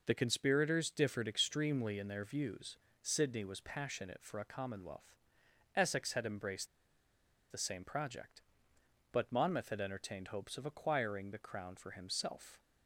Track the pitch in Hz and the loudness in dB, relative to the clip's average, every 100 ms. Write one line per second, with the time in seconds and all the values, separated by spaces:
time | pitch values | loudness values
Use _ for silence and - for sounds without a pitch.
0 | - 117 123 - 143 139 151 165 156 - | 2 4 4 4 6 6 6 2 0 4
1 | 139 - 110 - - 147 151 139 113 101 | 4 4 0 2 2 4 4 4 2 0
2 | 101 101 104 143 131 - - - _ _ | -2 -2 -2 -2 -2 -4 -10 -14 _ _
3 | - - 143 117 95 95 - 147 139 - | -2 2 4 2 -4 -6 -6 -6 -4 -4
4 | 92 - - 107 104 - 131 104 87 - | -6 -8 -8 -8 -6 -4 -4 -4 -8 -10
5 | - - _ _ _ _ _ - 180 135 | -12 -20 _ _ _ _ _ 2 4 2
6 | - 127 113 104 101 95 - _ _ _ | 0 0 0 -2 -2 -4 -8 _ _ _
7 | _ _ _ _ _ - - 92 92 143 | _ _ _ _ _ -4 -2 -2 -4 -4
8 | 147 64 - - _ _ _ _ _ _ | -4 -8 -12 -20 _ _ _ _ _ _
9 | _ 123 113 120 170 156 - 104 98 98 | _ 0 2 2 4 2 -2 -2 -2 -4
10 | - 98 95 104 98 - 143 - - 147 | -6 -6 -4 -6 -6 -8 -8 -4 2 2
11 | 110 101 98 104 - 104 90 92 95 95 | 2 -2 -6 -10 -8 -6 -6 -10 -10 -10
12 | 92 - - - - - _ _ | -4 -2 -2 -6 -14 -20 _ _